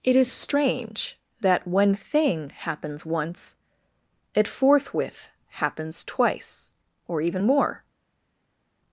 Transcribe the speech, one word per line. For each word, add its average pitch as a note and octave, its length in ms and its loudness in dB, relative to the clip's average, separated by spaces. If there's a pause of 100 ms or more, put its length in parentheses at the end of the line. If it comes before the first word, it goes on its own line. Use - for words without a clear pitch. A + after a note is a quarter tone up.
It B3+ 120 4
is C4 160 6
strange - 880 -2 (220)
that F#3 260 2
when G3 260 2
thing G3 560 -2
happens D3+ 560 -8
once, D#3+ 500 -4 (800)
it G#3+ 140 2
forthwith C4 840 0 (200)
happens D#3+ 540 -4
twice - 720 -2 (340)
or E3 140 -2
even F3 220 -2
more. A#3+ 420 0 (1080)